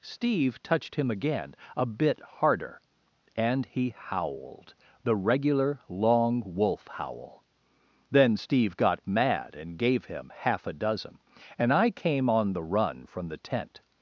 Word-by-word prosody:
Steve 235 - -1
touched 165 -2 -1
him 140 -5 0
again, 145 +8 -3 0.2
a 125 - +2
bit 120 +6 +1
harder, - - 0 0.5
and 120 +4 +1
he 125 -2 -2
howled 70 - -7 0.3
the 115 -3 +3
regular 135 +6 +2
long 115 +5 +3
wolf 100 +3 -1
howl. - - -10 0.7
Then 130 -6 +7
Steve 115 -6 +1
got - - +2
mad - - +1
and 85 +1 -11
gave 125 +1 +2
him - - -10
half - - -1
a - - -4
dozen, 110 +5 -4 0.4
and 120 +2 +3
I 225 +10 +6
came 140 - 0
on 110 -3 +3
the 90 - -4
run 80 - -1
from 90 -2 -8
the 80 - -8
tent. - - -7
120 Hz, 145 wpm, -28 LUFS, 105-140 Hz, 0.7 s, Then